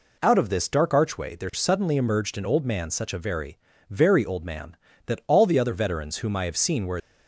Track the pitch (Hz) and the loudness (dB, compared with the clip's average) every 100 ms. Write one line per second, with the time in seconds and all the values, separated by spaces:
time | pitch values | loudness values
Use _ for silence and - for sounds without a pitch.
0 | _ _ 180 226 110 92 - 143 165 143 | _ _ 4 4 4 -2 0 0 4 4
1 | 151 - 67 78 95 - - 190 185 143 | 2 -2 -8 -6 -8 -4 0 0 2 2
2 | 120 107 101 101 95 147 131 101 82 - | 2 0 0 -6 0 0 0 -4 -4 -6
3 | 107 90 92 85 73 - _ _ _ 101 | -6 -6 -4 -4 -6 -14 _ _ _ 2
4 | 170 180 101 92 85 78 78 - _ _ | 4 4 2 -6 -6 -10 -12 -18 _ _
5 | - 117 - 160 214 143 123 101 104 82 | -6 -6 2 4 6 4 0 -2 -2 -2
6 | 76 - 113 98 90 - - 147 92 87 | -6 -6 -4 -2 -2 -2 -2 -2 -2 -6
7 | _ _ | _ _